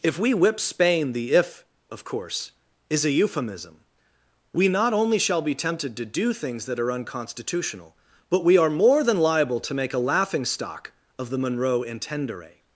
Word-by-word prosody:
If 160 -1 +1
we 235 +7 +2
whip 215 +1 +3
Spain 170 - +2
the 120 0 -4
'if,' - - +3 0.3
of - - -13
course, - - -6 0.4
is 155 0 +1
a 150 - +3
euphemism 110 - -2 0.8
we 185 +3 +4
not 205 +6 +2
only 220 +1 +2
shall 185 -5 +2
be 150 -2 -2
tempted 160 -5 -4
to 120 - -6
do 205 - -1
things 125 - -7
that 125 -2 -5
are 120 +1 0
unconstitutional, 120 - -6 0.3
but 185 0 +1
we 175 +2 +7
are 160 -3 +5
more 230 - +5
than 235 -8 +2
liable 155 -7 +2
to - - -5
make 135 -1 -3
a 125 -1 0
laughing 190 +2 +1
stock - - -5 0.3
of 130 -2 -8
the 135 - -4
Monroe 125 -1 -1
intendere. 115 - -8
150 Hz, 180 wpm, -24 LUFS, 125-185 Hz, 0.8 s, we